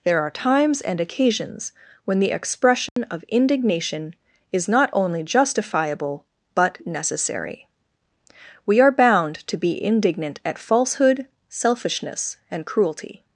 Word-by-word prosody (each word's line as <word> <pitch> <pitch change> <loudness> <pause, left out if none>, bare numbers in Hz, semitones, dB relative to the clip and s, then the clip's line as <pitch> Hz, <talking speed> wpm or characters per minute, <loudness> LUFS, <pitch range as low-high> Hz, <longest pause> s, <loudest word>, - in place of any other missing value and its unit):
There 170 -3 +2
are 150 0 -4
times 280 - +2
and 175 - -4
occasions 220 +3 -2 0.3
when 195 -1 0
the 195 - +2
expression 250 -1 +1
of 170 -1 -10
indignation 220 - 0 0.4
is 185 -2 -1
not 255 +5 +4
only 180 -4 -1
justifiable 160 - -1 0.3
but 180 0 +2
necessary. - - -4 1.0
We 205 +2 +4
are 275 +2 +9
bound 210 - +3
to - - -4
be 175 -2 -2
indignant 175 -9 0
at - - -5
falsehood, 260 +3 +2 0.2
selfishness, 240 +2 -2
and 160 - -7
cruelty. 170 -8 -2
210 Hz, 120 wpm, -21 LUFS, 170-255 Hz, 1.0 s, are